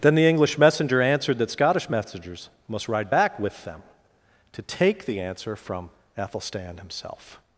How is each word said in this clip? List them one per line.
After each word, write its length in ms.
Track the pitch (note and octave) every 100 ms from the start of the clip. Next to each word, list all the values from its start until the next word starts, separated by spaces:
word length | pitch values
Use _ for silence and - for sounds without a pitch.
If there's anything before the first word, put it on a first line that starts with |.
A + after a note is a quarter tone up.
Then 140 | D3
the 120 | D#3 D#3+
English 300 | D#3+ D3 -
messenger 440 | D3+ D3+ D3 B2+
answered 360 | B2+ C#3+ D3 A#2+
that 140 | A2+
Scottish 380 | - D3 F3+ -
messengers 600 | A2+ - F#2+ E2+ F2 - _ -
must 220 | G#2+ -
ride 220 | A2 G2+
back 300 | D3+ G#3 -
with 260 | G2+ -
them, 180 | - D#2 - _ _ _ _ _ _
to 80 | -
take 440 | - - F#3 G#3
the 140 | - G2+
answer 360 | F#2 F#2 -
from 340 | G#2 - F#2 F2 _ _ -
Athelstan 600 | G2 G#2 - G2+ F2+ F2+
himself. 640 | F#2 - - - - - _